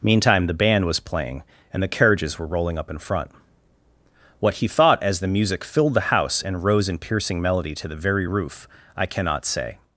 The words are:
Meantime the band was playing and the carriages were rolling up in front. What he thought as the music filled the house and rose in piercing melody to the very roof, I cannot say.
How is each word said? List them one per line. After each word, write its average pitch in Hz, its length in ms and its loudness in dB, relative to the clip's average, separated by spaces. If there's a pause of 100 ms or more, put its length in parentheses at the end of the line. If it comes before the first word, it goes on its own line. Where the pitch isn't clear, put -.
Meantime 107 460 4
the 87 60 0
band 98 320 2
was 82 140 0
playing 67 440 -6 (300)
and 95 100 -2
the 95 40 -2
carriages 101 520 2
were 82 80 -8
rolling 85 300 -2
up 78 120 -8
in 78 80 -10
front. - 340 -6 (1080)
What 104 160 2
he - 120 -2
thought 156 360 4
as 98 160 -2
the 95 80 -2
music 95 360 0
filled 151 300 0
the 104 180 0
house 82 300 0
and 90 240 -6
rose 104 240 2
in 87 100 -4
piercing 95 440 -4
melody 87 320 -2
to - 140 -10
the 78 80 -8
very 95 300 0
roof, 87 440 -4 (280)
I 92 100 -2
cannot 80 380 -4
say. - 340 -6 (180)